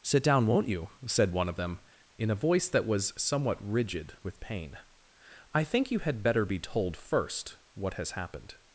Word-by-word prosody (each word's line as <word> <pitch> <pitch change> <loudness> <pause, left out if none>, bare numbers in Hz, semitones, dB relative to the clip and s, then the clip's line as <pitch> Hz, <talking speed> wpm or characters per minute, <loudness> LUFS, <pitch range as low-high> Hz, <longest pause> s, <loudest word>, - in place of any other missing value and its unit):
"Sit 140 -2 +3
down, 135 -6 +6
won't 120 +4 +4
you?" 90 -7 -3 0.2
said 105 -5 +4
one 90 -1 +1
of 85 - -7
them, 90 -1 -5 0.4
in 110 -1 0
a - - +2
voice 175 - +3
that - - +3
was 100 -2 +1
somewhat 140 -4 +1
rigid 105 -2 -3
with - - -9
pain. 85 -10 -9 0.8
"I 155 0 +4
think 250 - +1
you 225 - +1
had 145 - -3
better 115 -1 +3
be 95 -2 -3
told 90 -1 -2
first - - -2 0.2
what - - -5
has - - -4
happened." - - -9
110 Hz, 190 wpm, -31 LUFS, 95-140 Hz, 0.8 s, down